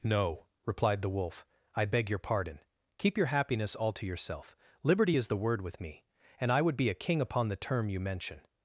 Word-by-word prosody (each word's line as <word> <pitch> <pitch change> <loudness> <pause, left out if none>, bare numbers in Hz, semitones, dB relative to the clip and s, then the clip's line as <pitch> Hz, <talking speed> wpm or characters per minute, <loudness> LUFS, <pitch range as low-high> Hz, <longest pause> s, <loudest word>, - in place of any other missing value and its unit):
"No," 105 -8 +1 0.2
replied 105 -3 +2
the 100 - -1
Wolf, 95 -3 -4 0.3
"I 105 - +3
beg 110 0 +1
your 105 -2 0
pardon: 90 -8 -2 0.4
keep 200 +3 +2
your 195 - +4
happiness 130 -7 +1
all 110 0 0
to 95 +1 -6
yourself. 90 -2 -4 0.3
Liberty 175 +1 +5
is 125 -5 +3
the 105 - 0
word 115 +1 0
with 90 -2 -9
me; 80 -3 -11 0.3
and 125 -1 +2
I 145 - +6
would 165 -4 +3
be 125 -3 +3
a - - -1
king 160 - 0
upon 120 -3 0
the 100 - -2
term 115 0 -1
you 95 -1 -3
mention." 95 -1 -4
110 Hz, 215 wpm, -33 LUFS, 95-130 Hz, 0.4 s, I